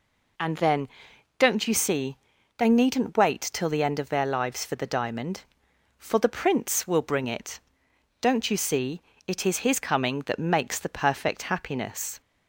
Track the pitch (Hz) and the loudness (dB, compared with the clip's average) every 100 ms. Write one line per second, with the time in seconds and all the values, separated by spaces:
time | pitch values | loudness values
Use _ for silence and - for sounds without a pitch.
0 | _ _ _ - 160 156 165 147 139 - | _ _ _ -6 -4 2 2 2 -2 -12
1 | - - _ _ 262 214 - 214 - 156 | -20 -20 _ _ 4 4 0 0 0 -2
2 | 135 135 _ _ _ - 226 233 254 262 | -2 -10 _ _ _ 0 4 6 4 2
3 | - - 185 - - - 170 151 147 147 | 0 4 4 2 -6 -4 -2 2 0 0
4 | 139 143 135 131 127 120 - 139 135 131 | -2 -2 0 0 -2 -6 -8 -6 -2 -2
5 | 117 117 143 190 - _ _ _ _ _ | -2 -4 -6 -8 -12 _ _ _ _ _
6 | - 226 233 - 370 320 - - - 170 | -2 2 2 0 2 2 0 -4 0 0
7 | 131 139 127 - - - _ _ _ _ | 2 -2 -2 -6 -10 -16 _ _ _ _
8 | _ _ 240 247 - 202 - 139 127 170 | _ _ 0 2 0 -2 0 -2 -2 -8
9 | _ _ - 185 190 175 247 262 - 139 | _ _ -8 -2 -2 0 0 0 0 0
10 | 127 139 139 - 165 170 117 - - - | 2 -2 -4 -4 0 0 0 -6 -8 0
11 | 143 139 123 - - 185 - 135 104 - | 0 2 -4 -4 -4 -4 -4 -6 -6 -8
12 | - - _ _ | -10 -12 _ _